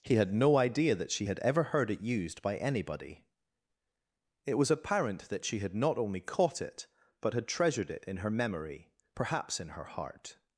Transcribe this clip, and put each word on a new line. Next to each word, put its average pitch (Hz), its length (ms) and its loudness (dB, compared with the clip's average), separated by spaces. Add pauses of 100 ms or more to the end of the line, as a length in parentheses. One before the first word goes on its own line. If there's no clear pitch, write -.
He 131 120 4
had 98 180 4
no 139 240 6
idea 127 380 4
that 87 160 -6
she 104 160 -2
had 98 160 -2
ever 143 240 2
heard 127 260 0
it 98 100 -2
used 104 400 -2
by - 160 -2
anybody. 80 680 -4 (1200)
It 135 100 0
was 135 160 4
apparent 151 580 0
that - 160 -4
she 113 140 -2
had 98 160 -2
not 127 240 2
only 98 220 -2
caught - 400 0
it, - 260 -8 (340)
but 107 120 2
had 117 140 -2
treasured 139 440 0
it - 160 -10
in 95 100 -4
her 101 140 -2
memory, 90 600 -4 (240)
perhaps - 440 -2
in 82 100 -8
her 73 160 -10
heart. - 540 -10 (180)